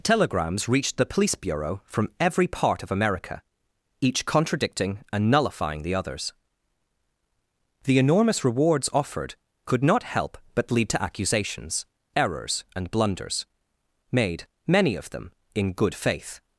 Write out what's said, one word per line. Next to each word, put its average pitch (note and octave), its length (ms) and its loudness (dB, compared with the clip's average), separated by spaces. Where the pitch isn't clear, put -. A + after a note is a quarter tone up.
Telegrams G2+ 640 0
reached C3+ 300 0
the - 80 4
police - 300 0
bureau D#2 500 -4
from - 240 -2
every F3+ 280 2
part G#2+ 340 0
of - 100 -8
America, G2 500 -2
each - 260 0
contradicting A#2 760 0
and G#2 160 2
nullifying F2+ 540 0
the E2+ 100 -2
others. F2 400 -6
The C3 160 4
enormous F#3+ 440 4
rewards C#3 500 2
offered B2+ 420 -2
could B2 180 0
not F3+ 200 4
help - 340 -4
but - 160 0
lead A#2 180 2
to - 120 0
accusations, - 840 -4
errors, E2+ 480 -2
and F#2 160 -6
blunders, G#2+ 540 0
made, G2+ 340 0
many E3+ 300 2
of - 160 -12
them, B1 200 -12
in G2 200 0
good F#2+ 220 0
faith. - 460 -4